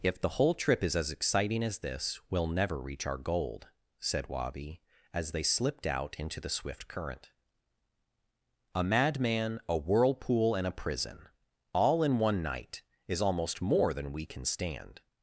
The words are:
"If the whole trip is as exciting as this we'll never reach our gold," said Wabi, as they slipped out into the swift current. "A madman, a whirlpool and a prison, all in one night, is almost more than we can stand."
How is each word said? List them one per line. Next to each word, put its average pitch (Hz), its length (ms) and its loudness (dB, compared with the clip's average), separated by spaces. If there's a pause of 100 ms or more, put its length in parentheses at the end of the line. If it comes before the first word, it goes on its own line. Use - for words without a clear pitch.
"If 92 160 0
the - 160 0
whole 160 200 4
trip - 280 2
is 85 120 0
as 78 160 0
exciting 104 520 0
as 110 160 -4
this - 400 -6 (120)
we'll 87 160 2
never 82 320 2
reach 67 260 -6
our 67 140 -2
gold," 67 480 -2 (320)
said - 300 -2
Wabi, 67 520 -6 (320)
as 82 180 -2
they 80 120 -2
slipped - 420 0
out 71 340 -2
into 76 220 -6
the 78 80 -6
swift - 380 -6
current. 71 440 -8 (1400)
"A 92 100 2
madman, 113 840 0
a 85 80 2
whirlpool 113 800 2
and 92 100 0
a 92 60 0
prison, - 580 -6 (460)
all 131 300 6
in 127 160 4
one 104 200 4
night, 65 420 -6 (260)
is 90 120 0
almost 90 400 0
more 110 320 2
than 71 200 -4
we 78 120 -6
can - 200 -10
stand." 62 560 -6 (220)